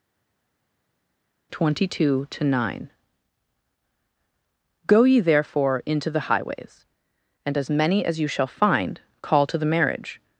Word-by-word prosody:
Twenty 170 Hz, +3 st, -1 dB
two 140 Hz, -2 st, +1 dB
to 150 Hz, -, -5 dB
nine. 125 Hz, -7 st, -2 dB, 2.0 s
Go 215 Hz, +3 st, +7 dB
ye 260 Hz, 0 st, +6 dB
therefore 150 Hz, -, +1 dB
into 150 Hz, 0 st, -2 dB
the 155 Hz, -2 st, -4 dB
highways; -, -, -4 dB, 0.6 s
and 145 Hz, 0 st, -3 dB
as 140 Hz, -2 st, -3 dB
many 155 Hz, +7 st, +1 dB
as 165 Hz, -1 st, -3 dB
you 150 Hz, -1 st, -1 dB
shall 135 Hz, -1 st, -1 dB
find, 210 Hz, +10 st, 0 dB, 0.2 s
call 145 Hz, -2 st, +2 dB
to 165 Hz, -, -4 dB
the 155 Hz, -, -3 dB
marriage. 160 Hz, +1 st, -1 dB
150 Hz, 120 wpm, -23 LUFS, 140-165 Hz, 2.0 s, Go